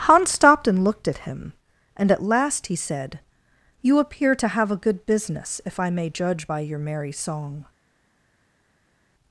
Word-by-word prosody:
Hans 335 Hz, +3 st, +7 dB
stopped 290 Hz, -2 st, +7 dB
and 185 Hz, -4 st, +3 dB
looked 210 Hz, +2 st, -1 dB
at -, -, -5 dB
him, -, -, -12 dB, 0.4 s
and 200 Hz, 0 st, +2 dB
at 185 Hz, -, +2 dB
last 250 Hz, +7 st, +1 dB
he 185 Hz, -, -4 dB
said, 150 Hz, -1 st, -6 dB, 0.6 s
"You 275 Hz, +3 st, +4 dB
appear 280 Hz, -2 st, +1 dB
to 245 Hz, -3 st, -1 dB
have 220 Hz, -1 st, 0 dB
a 205 Hz, -4 st, -4 dB
good 215 Hz, -2 st, -2 dB
business, 215 Hz, -6 st, -3 dB
if 190 Hz, -1 st, -10 dB
I 180 Hz, -1 st, -1 dB
may 170 Hz, -2 st, -3 dB
judge 170 Hz, -1 st, -4 dB
by 155 Hz, -1 st, -4 dB
your 150 Hz, 0 st, -7 dB
merry 150 Hz, -1 st, -7 dB
song?" 150 Hz, -1 st, -8 dB
190 Hz, 170 wpm, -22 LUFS, 155-230 Hz, 0.6 s, Hans